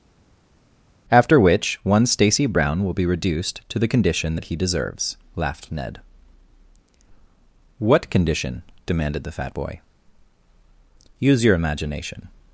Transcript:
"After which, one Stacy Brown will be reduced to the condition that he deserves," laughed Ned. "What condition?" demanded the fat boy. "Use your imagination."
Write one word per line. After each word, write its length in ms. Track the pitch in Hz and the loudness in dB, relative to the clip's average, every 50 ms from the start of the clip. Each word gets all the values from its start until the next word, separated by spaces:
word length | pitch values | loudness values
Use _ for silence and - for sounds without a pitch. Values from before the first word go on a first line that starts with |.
| _ _ _ _ _ _ _ _ _ _ _ _ _ _ _ _ _ _ _ _ _ - | _ _ _ _ _ _ _ _ _ _ _ _ _ _ _ _ _ _ _ _ _ 4
"After 300 | 120 120 120 - 160 139 | 4 4 6 6 6 6
which, 400 | 101 87 85 107 - - - - _ | 6 6 4 2 0 -6 -8 -6 _
one 220 | 95 101 107 120 | 2 2 2 2
Stacy 400 | 123 - - 104 107 - - 143 | 2 2 2 2 2 4 0 -2
Brown 380 | 127 90 82 73 71 76 90 101 | 0 0 0 0 0 0 -2 -2
will 100 | 92 82 | -2 -2
be 120 | 95 90 | -2 0
reduced 560 | 87 90 82 80 95 78 80 90 - - - _ _ | 0 -2 -2 -2 -2 -2 -2 -6 -8 -12 -14 _ _
to 100 | - 110 | -4 -4
the 80 | 113 | -2
condition 480 | 113 - 127 92 87 80 - - 80 | 0 2 2 2 2 0 -2 -4 -4
that 120 | 80 82 - | -4 -6 -6
he 120 | - 85 | -8 -6
deserves," 640 | 78 92 90 85 78 58 50 - - - - - _ _ _ - | -4 -2 -2 -2 -4 -4 -6 -6 -8 -10 -10 -10 _ _ _ -6
laughed 380 | - 82 69 69 - - - | -6 -6 -4 -6 -10 -12 -10
Ned. 280 | - 76 65 53 50 - - _ _ - _ - - _ _ _ _ _ _ _ _ _ _ _ _ _ _ _ - - - _ _ _ _ _ _ _ _ _ _ _ | -8 -8 -8 -10 -12 -16 -20 _ _ -20 _ -20 -20 _ _ _ _ _ _ _ _ _ _ _ _ _ _ _ -20 -20 -20 _ _ _ _ _ _ _ _ _ _ _
"What 320 | 110 107 135 175 - - | 2 2 2 2 2 0
condition?" 520 | - 95 87 78 78 - - 67 60 - - - - - _ | 0 2 2 2 0 -2 -4 -8 -10 -12 -14 -18 -20 -16 _
demanded 380 | - 90 82 76 73 73 76 65 | -4 -2 -2 -2 -2 -4 -6 -8
the 80 | 73 | -8
fat 240 | - - 67 65 - | -10 -8 -10 -8 -8
boy. 260 | 71 69 - - - _ _ _ _ _ - _ _ _ _ _ _ _ _ _ _ _ _ _ _ _ _ _ _ _ - - | -8 -8 -8 -10 -14 _ _ _ _ _ -20 _ _ _ _ _ _ _ _ _ _ _ _ _ _ _ _ _ _ _ -20 -10
"Use 240 | _ 123 135 139 117 | _ 2 2 2 4
your 120 | 117 117 95 | 4 4 4
imagination." 760 | 82 82 78 73 73 80 73 73 73 - - - - - - - - _ _ | 4 0 -2 -4 -4 -6 -6 -6 -8 -10 -12 -14 -16 -18 -20 -20 -20 _ _